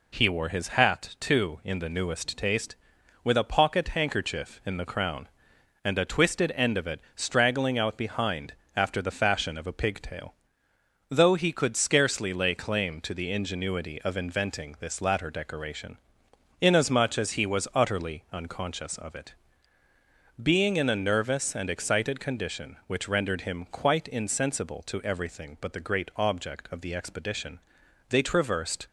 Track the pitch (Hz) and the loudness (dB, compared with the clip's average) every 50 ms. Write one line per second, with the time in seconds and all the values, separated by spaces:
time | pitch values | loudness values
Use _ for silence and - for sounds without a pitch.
0 | _ _ - - 113 98 87 82 80 82 98 90 85 - - - - 107 90 - | _ _ 4 4 4 4 4 0 -2 -2 -2 -4 -4 0 4 6 6 6 4 0
1 | - - - _ - - 151 123 101 82 76 - - 95 95 90 82 80 82 90 | -8 -18 -12 _ 0 2 4 4 4 0 -4 -8 -6 -4 -4 -2 -2 -2 -2 -2
2 | 92 87 82 - - - - - - 101 104 113 - - - _ _ _ _ _ | -2 -2 -2 -4 -6 -10 -6 -2 0 0 0 0 -2 -6 -14 _ _ _ _ _
3 | _ _ _ _ _ 120 120 117 110 - - - 156 156 - 185 165 - - 165 | _ _ _ _ _ 2 2 2 2 2 4 4 4 6 4 0 -2 0 0 0
4 | 156 147 - 104 92 - - 78 78 - - - _ 101 92 87 87 - - 107 | -2 0 0 -2 -2 -2 -4 -4 -6 -8 -14 -10 _ -4 -4 -4 -4 -4 -2 -2
5 | 98 87 78 65 69 - _ _ _ _ _ _ _ _ _ _ _ 101 95 95 | -2 0 -2 -6 -10 -16 _ _ _ _ _ _ _ _ _ _ _ 0 2 2
6 | 92 - - - 160 170 - - 185 156 - - 127 120 110 98 82 85 78 - | 0 0 4 4 4 4 4 0 -2 0 2 0 2 2 2 0 -2 -4 -6 -8
7 | - - _ - - - - 127 120 123 123 139 135 131 127 120 110 110 - - | -10 -20 _ -8 -8 0 4 4 4 4 4 2 0 0 2 2 0 0 0 -2
8 | 117 107 - - 117 107 90 76 71 - - _ _ _ _ 101 98 - - 101 | -6 -4 -2 0 0 0 0 -2 -6 -12 -16 _ _ _ _ 0 0 0 0 -2
9 | 90 92 - - - 101 101 - - 90 78 80 80 90 87 - - 110 98 - | -2 -2 0 2 2 2 2 2 -2 -6 -6 -6 -6 -8 -4 -2 -2 -2 -2 -4
10 | - - 90 87 - - _ _ _ _ _ _ _ _ _ _ _ _ _ _ | -10 -10 -10 -10 -12 -14 _ _ _ _ _ _ _ _ _ _ _ _ _ _
11 | _ _ 139 135 170 180 185 165 180 170 - - 147 123 117 - - - - 143 | _ _ 4 6 6 6 6 4 0 -2 0 0 -2 0 2 0 0 4 6 6
12 | 143 135 - - 110 95 92 90 92 90 87 - - - 107 107 98 87 78 78 | 6 4 0 -2 -2 -2 0 2 2 2 2 0 -2 0 0 0 0 0 -4 -6
13 | - - 92 87 90 90 98 104 101 90 95 90 92 95 92 90 82 - 76 73 | -6 -6 -4 -4 -2 -2 -2 -2 -2 -2 -4 -2 -2 -2 -2 -2 -4 -6 -10 -4
14 | - 95 92 95 90 87 85 101 101 98 - - 78 73 73 - - 80 - - | -4 -2 -2 -2 -4 -2 -2 -2 -2 -2 -4 -8 -10 -12 -12 -10 -8 -8 -6 -2
15 | 95 92 98 95 90 78 73 80 76 - - 78 76 78 - - - 85 85 - | 0 0 0 0 -2 -6 -8 -8 -8 -8 -8 -8 -8 -8 -8 -10 -12 -14 -16 -18
16 | _ _ _ _ _ _ _ _ _ _ _ _ 180 180 180 165 139 - 131 120 | _ _ _ _ _ _ _ _ _ _ _ _ 6 8 8 8 6 6 4 4
17 | 117 110 - - 107 - - - 107 98 98 98 - - - 135 120 - 104 90 | 4 4 2 -2 -2 -2 0 -2 0 2 0 0 -2 0 4 4 4 4 2 -2
18 | 82 82 78 76 _ _ - 87 85 85 - - 92 90 - - 78 78 - - | -2 -4 -6 -8 _ _ -8 -8 -8 -8 -8 -6 -6 -6 -6 -8 -8 -8 -10 -10
19 | - 80 - 71 - - - _ _ _ _ _ _ _ _ _ _ _ _ _ | -10 -12 -12 -12 -14 -14 -20 _ _ _ _ _ _ _ _ _ _ _ _ _
20 | _ _ _ _ _ _ _ - 117 139 170 185 196 202 196 165 143 127 113 101 | _ _ _ _ _ _ _ -2 2 4 4 4 4 2 2 2 2 2 2 2
21 | 95 98 104 110 110 123 135 139 - - - 107 95 92 87 - - - 107 107 | 2 4 4 2 2 2 -2 -2 -2 -4 -4 -4 -2 -2 -4 -4 0 2 2 2
22 | 107 135 135 131 - 143 131 110 92 82 - - 76 - - - _ - 95 90 | 2 0 -4 -4 -4 -4 -4 -2 -4 -4 -6 -8 -10 -14 -16 -20 _ -6 -6 -4
23 | - - 98 101 98 98 95 90 - 101 90 85 85 - - - - 143 151 160 | -2 0 2 2 2 2 -2 -2 -2 -6 -6 -6 -8 -10 -12 0 2 2 2 2
24 | - - 127 120 110 101 - - 135 139 135 - 95 80 76 71 - - - 98 | -2 -4 -4 -4 -4 -2 -2 -2 -2 -2 -2 -4 -6 -6 -8 -12 -8 -8 -8 -4
25 | - 104 95 87 87 85 - - 80 71 73 - - 92 - 92 85 - 104 95 | -2 -2 -2 -2 -4 -6 -6 -12 -14 -14 -12 -10 -10 -8 -8 -8 -4 -2 -2 -2
26 | 90 - _ - 107 107 98 90 - 80 73 - - - - 85 87 87 85 90 | -2 -4 _ 0 2 2 2 0 -6 -8 -10 -10 -10 -12 -12 -8 -6 -6 -6 -6
27 | - - - 80 78 104 104 - - 76 76 - _ _ _ _ _ _ _ _ | -6 -8 -12 -8 -6 -4 -6 -4 -8 -10 -12 -16 _ _ _ _ _ _ _ _
28 | _ _ - 131 135 - - 175 156 120 95 82 82 - - - - _ | _ _ 2 2 2 4 2 2 4 4 0 0 0 -4 -6 -8 -8 _